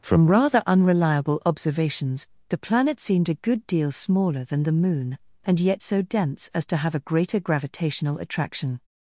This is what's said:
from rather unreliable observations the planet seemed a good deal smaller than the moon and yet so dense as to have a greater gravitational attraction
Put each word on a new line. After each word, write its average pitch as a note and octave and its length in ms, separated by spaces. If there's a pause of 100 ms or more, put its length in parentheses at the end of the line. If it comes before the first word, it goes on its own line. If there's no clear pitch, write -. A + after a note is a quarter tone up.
from E3 260
rather A#3 380
unreliable E3+ 800
observations D3+ 800 (220)
the F#3+ 80
planet C4 420
seemed F3 300
a D#3+ 60
good A3+ 320
deal D3+ 240
smaller F3+ 520
than D3 200
the D#3 80
moon D#3 460 (280)
and F3+ 140
yet F#3+ 240
so G3 200
dense F3+ 520
as E3 140
to E3 100
have D#3+ 180
a C#3+ 40
greater E3+ 400
gravitational D3 800
attraction C#3+ 600 (280)